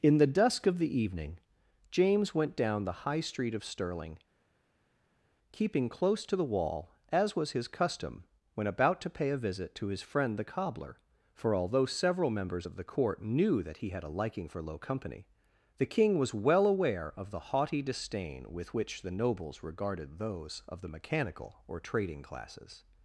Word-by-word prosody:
In 150 0 +9
the 150 -1 +9
dusk 225 - +5
of 180 -3 +4
the 160 -5 +1
evening, 85 -8 -2 0.5
James 195 +2 +5
went 155 -2 +1
down 105 -3 +1
the 90 -1 -6
high 145 +3 +1
street 130 -7 -2
of 110 -1 -4
Stirling, 85 -3 -6 1.3
keeping 160 - +1
close 190 - +1
to - - 0
the 180 -3 +2
wall 105 -8 -1 0.2
as 205 +2 +3
was 155 -4 0
his 125 -2 -2
custom 145 - -2 0.3
when 105 -1 -2
about 100 - +4
to 180 - -5
pay 150 -4 -1
a 140 - +1
visit 95 -7 -4
to 105 - -5
his 95 -1 -4
friend 130 -8 0
the 105 - -2
cobbler, - - -5 0.4
for 110 -2 +1
although 95 +9 +3
several 180 +3 +2
members 90 -4 -3
of - - -10
the - - -8
court - - 0
knew 140 - +3
that - - -9
he 105 - -5
had 95 -3 -7
a - - -8
liking 105 +1 -4
for 80 +2 -9
low 80 0 -8
company, 135 0 -6 0.5
the 135 - +3
king 215 -4 +5
was 130 -5 +1
well 155 - +6
aware 175 - +2
of 100 +1 -10
the - - -9
haughty 145 +2 +1
disdain 90 - -5
with 85 0 -9
which - - -3
the 95 - -6
nobles 90 - -2
regarded 80 -3 -6
those 95 -8 -6
of - - -11
the - - -9
mechanical - - -4
or - - -8
trading 85 -10 -3
classes. - - -14
110 Hz, 185 wpm, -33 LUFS, -, 1.3 s, In